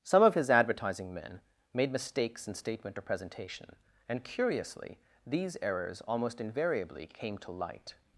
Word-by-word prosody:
Some 190 +3 +9
of 220 -3 +11
his 160 -6 +2
advertising 100 -6 +4
men 85 -4 -11 0.3
made 130 +2 +2
mistakes 130 -4 -2
in 105 - -6
statement 110 +6 -6
or - - -5
presentation, - - -7 0.3
and 120 +1 -3
curiously 320 - -2 0.3
these 180 +3 -2
errors - - -2
almost 120 +1 -1
invariably 110 -1 -2
came 105 -2 -7
to 95 - -12
light. 90 -1 -8
120 Hz, 145 wpm, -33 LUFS, 105-150 Hz, 0.3 s, of